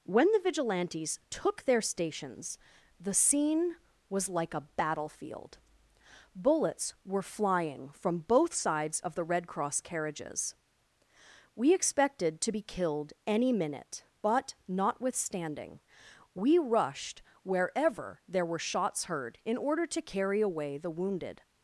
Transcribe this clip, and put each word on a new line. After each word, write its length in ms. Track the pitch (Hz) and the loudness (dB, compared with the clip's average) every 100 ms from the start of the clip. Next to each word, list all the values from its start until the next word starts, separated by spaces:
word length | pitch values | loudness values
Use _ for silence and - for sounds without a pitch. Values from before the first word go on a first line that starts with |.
When 280 | - 202 349 | 2 4 6
the 100 | 440 | 6
Vigilantes 760 | 359 302 240 180 180 165 156 - _ | 2 0 0 0 -2 -4 -6 -8 _
took 360 | - 392 415 | -2 -2 0
their 160 | - 240 | 2 2
stations, 760 | - - 165 - 143 104 127 - - - _ _ | 2 -2 -4 -4 -10 -10 -12 -14 -18 -20 _ _
the 140 | 175 | -2
scene 640 | 196 - 285 294 311 349 339 _ _ _ | 4 4 4 4 2 0 -4 _ _ _
was 200 | 196 190 | -4 0
like 240 | 175 165 | -2 -2
a 80 | 156 | -6
battlefield. 960 | 143 - 160 160 156 - 151 - - - _ _ _ _ - - - | -6 -2 0 0 -4 -10 -12 -12 -14 -20 _ _ _ _ -20 -20 -18
Bullets 600 | 190 185 311 185 - - - | 0 4 4 2 -2 -8 -8
were 160 | 190 196 | -4 -4
flying 680 | - - 202 180 160 135 131 | -4 0 2 2 0 -6 -14
from 260 | - 180 175 | -4 -2 -2
both 340 | 156 247 339 | 4 4 6
sides 460 | - 202 156 156 - | 2 0 0 0 -2
of 140 | - | -4
the 80 | 165 | -4
Red 240 | 165 175 170 | 0 0 -2
Cross 340 | 175 143 - | -4 -2 -2
carriages. 760 | - 165 151 147 98 - - - _ _ _ _ _ _ - - _ | -4 -4 -4 -6 -8 -6 -6 -8 _ _ _ _ _ _ -20 -20 _
We 180 | - 269 | 0 4
expected 680 | 370 - - 277 - 165 160 | 4 4 2 2 2 -2 0
to 100 | - | -4
be 120 | 214 | -4
killed 520 | - 180 175 147 147 - - | -8 -2 -2 -2 -6 -8 0
any 240 | 214 254 | 2 4
minute, 520 | 226 156 143 - - _ _ | 2 0 -4 -10 -16 _ _
but 320 | 214 247 - - - | 2 2 0 -16 -6
notwithstanding, 1120 | 185 202 - 254 - - 190 160 139 85 82 _ - - - _ | 0 0 0 -4 -2 -4 -4 -6 -6 -10 -16 _ -20 -20 -20 _
we 240 | 180 233 349 | -2 4 4
rushed 640 | 269 220 139 143 - - - _ | 4 2 2 -4 -12 -14 -20 _
wherever 800 | 190 185 185 233 311 190 107 - - | -2 0 0 2 0 0 -12 -14 -4
there 180 | 180 170 | -2 0
were 140 | 165 | -2
shots 460 | - 202 190 - - | -2 -2 -2 -2 -4
heard 320 | 156 120 - | -4 -6 -8
in 140 | - 233 | -4 -2
order 280 | 269 311 330 | 0 0 -2
to 160 | 330 | -4
carry 380 | - 196 196 202 | -6 -4 0 2
away 380 | 208 160 147 143 | 0 0 -4 -4
the 140 | 175 | -6
wounded. 500 | 160 190 185 131 - _ _ | -4 -2 -2 -6 -12 _ _